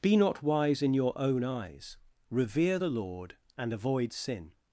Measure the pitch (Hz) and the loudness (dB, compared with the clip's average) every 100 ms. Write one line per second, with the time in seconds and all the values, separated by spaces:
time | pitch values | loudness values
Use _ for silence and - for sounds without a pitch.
0 | 196 208 196 - 147 151 147 143 139 135 | 6 6 4 2 0 2 2 2 2 2
1 | 127 - 135 127 123 127 92 69 - - | 0 0 0 0 -2 -4 -8 -12 -18 -20
2 | - _ _ 120 117 107 175 185 175 120 | -20 _ _ -2 0 2 2 2 0 -2
3 | 95 90 90 - _ - 120 113 120 131 | -4 -8 -12 -16 _ -6 -4 -2 0 0
4 | 120 - - 107 82 _ _ | 0 -4 -8 -8 -10 _ _